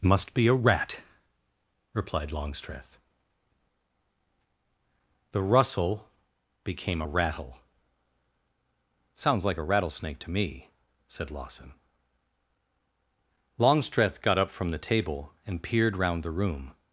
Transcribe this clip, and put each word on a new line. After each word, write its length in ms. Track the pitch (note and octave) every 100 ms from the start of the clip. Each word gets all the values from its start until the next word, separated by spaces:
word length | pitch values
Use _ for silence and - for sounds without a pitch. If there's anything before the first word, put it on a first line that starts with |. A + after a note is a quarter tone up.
"Must 300 | F#2 G2 -
be 140 | - A#2
a 60 |
rat," 480 | C3 A#2 F2 - - - _ _ _ _ _ _ _ _
replied 380 | G#2+ - D#2+ D2
Longstreth. 680 | D2+ D2+ C#2+ - - - - _ _ _ _ _ _ _ _ _ _ _ _ _ _ _ _ _ _ _ _ _ _ _
The 120 | G#2
rustle 680 | G2 B2 C3 - F2 G#2 - _ _ _ _ _
became 400 | - F2 - E2+
a 60 | D#2
rattle. 520 | E2+ E2 D2 C2 - _ _ _ _ _ _ _ _ _ _ _ _ _ _ _ -
"Sounds 280 | D3+ A#2
like 120 | F#2+ D#2+
a 120 | D#2
rattlesnake 520 | G2+ F2+ - D#2 D2+
to 100 | -
me," 400 | F#2 F#2 - - _ _ _ _
said 240 | - -
Lawson. 400 | D2 B1+ - - - _ _ _ _ _ _ _ _ _ _ _ _ _ _ _ _ _ -
Longstreth 640 | A#2+ D3+ C3 - G#2 -
got 180 | A2 F#2
up 140 | F#2+
from 160 | - F2+
the 100 | D#2+
table 540 | - A2+ D#2+ C#2+ C#2+ _
and 200 | - F2
peered 320 | - A2+ A2+ F#2
round 260 | F#2 E2+
the 160 | E2+ E2
room. 380 | G2+ C#2+ C2+ - _